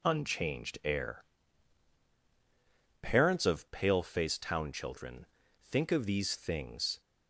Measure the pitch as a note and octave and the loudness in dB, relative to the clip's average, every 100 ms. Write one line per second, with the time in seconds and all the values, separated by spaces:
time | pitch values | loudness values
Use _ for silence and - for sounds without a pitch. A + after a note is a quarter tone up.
0 | E3+ D#3+ - - E2 B1 A#1 - D2 D2 | 4 2 -2 -2 -2 -4 -8 -4 -2 0
1 | A#1+ - - _ _ _ _ _ _ _ | -2 -8 -16 _ _ _ _ _ _ _
2 | _ _ _ _ _ _ _ _ _ _ | _ _ _ _ _ _ _ _ _ _
3 | - A#2 E3 F#3 F#2+ D#2+ - - F#2+ F#2 | 2 6 6 4 2 2 -6 0 4 4
4 | E2+ - D#2+ - - E2 D2+ C#2+ B1+ B1+ | 2 -2 0 -2 -2 -2 -2 -4 -8 -8
5 | B1+ B1 - _ _ _ - B2+ D#3+ E3 | -12 -12 -18 _ _ _ -2 -2 2 0
6 | G2+ G2+ G2 - - D#2+ B1 A#1 - - | 2 0 0 -4 -4 -4 -4 -6 -6 -6
7 | _ _ | _ _